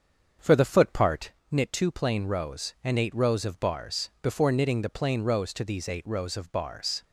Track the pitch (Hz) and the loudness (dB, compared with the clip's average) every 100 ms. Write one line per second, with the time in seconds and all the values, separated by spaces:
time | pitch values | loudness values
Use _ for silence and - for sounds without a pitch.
0 | _ _ _ _ - 135 135 196 - - | _ _ _ _ 4 6 6 6 4 4
1 | 98 78 - _ _ 147 120 - 180 - | 2 2 -10 _ _ -2 -2 -2 -2 0
2 | 131 110 98 95 76 69 - _ 131 120 | -2 -2 -2 -4 -4 -8 -12 _ -2 0
3 | 117 117 120 113 107 87 101 76 57 - | 0 2 2 2 -2 -2 -2 -2 -8 -8
4 | - _ - - 147 127 139 120 104 - | -8 _ -4 2 2 2 0 0 -4 -4
5 | 143 123 107 113 92 - 107 98 87 87 | -2 0 0 0 -2 -6 -6 -6 -6 -8
6 | 98 107 90 107 85 95 73 58 - - | -4 -4 -4 -8 -6 -6 -6 -6 -6 -6
7 | _ | _